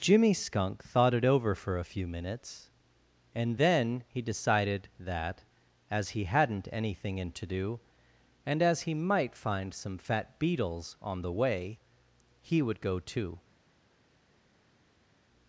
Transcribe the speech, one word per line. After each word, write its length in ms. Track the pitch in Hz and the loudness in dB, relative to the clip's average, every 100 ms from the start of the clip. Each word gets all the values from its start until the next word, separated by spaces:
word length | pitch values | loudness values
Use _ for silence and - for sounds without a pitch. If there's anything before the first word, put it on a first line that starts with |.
Jimmy 320 | - 214 226 | 6 6 6
Skunk 500 | 185 - 104 95 107 | 2 0 0 0 -4
thought 300 | - 123 123 | 0 4 6
it 100 | 120 | 6
over 300 | 123 135 113 | 4 4 2
for 240 | 95 - 90 | -2 -2 -4
a 60 | |
few 240 | 87 98 90 | -4 -6 -6
minutes, 640 | 85 87 117 - - - _ _ _ _ _ _ | -6 -6 -8 -10 -18 -20 _ _ _ _ _ _
and 240 | 117 117 117 | -4 -2 2
then 480 | 165 165 113 123 - | 4 4 2 -2 -6
he 140 | 131 | -6
decided 640 | 117 107 - 107 101 101 - - | -4 -2 2 2 2 -2 -6 -12
that 460 | 90 85 82 - _ _ _ _ _ | -6 -4 -4 -6 _ _ _ _ _
as 200 | 104 95 | -4 -2
he 120 | 110 | -4
hadn't 460 | 90 131 139 101 - | 0 2 2 0 -4
anything 480 | 110 110 92 104 95 | -4 -4 -4 -6 -4
in 140 | 87 | -6
to 160 | - 85 | -8 -6
do, 320 | 92 98 117 _ _ _ _ _ _ | -4 -4 -6 _ _ _ _ _ _
and 200 | - 151 | -4 2
as 180 | 170 165 | 2 2
he 140 | - 156 | -2 -2
might 400 | 175 202 127 - | 0 0 0 -4
find 360 | 113 98 95 | -2 -2 -4
some 240 | - 101 95 | -6 -8 -8
fat 440 | - 110 - _ | -2 -4 -4 _
beetles 560 | 160 165 95 85 85 - | -2 0 -2 -2 -10 -10
on 220 | 107 92 | -6 -4
the 80 | 87 | -4
way, 480 | 90 127 95 92 110 _ _ _ _ _ _ | 0 0 0 -4 -12 _ _ _ _ _ _
he 180 | - 165 | 0 0
would 180 | 123 104 | 2 0
go 180 | 101 92 | -2 -2
too. 400 | - 127 92 85 _ _ _ _ _ _ _ _ _ _ _ _ _ _ _ _ _ _ _ _ | -2 -4 -4 -8 _ _ _ _ _ _ _ _ _ _ _ _ _ _ _ _ _ _ _ _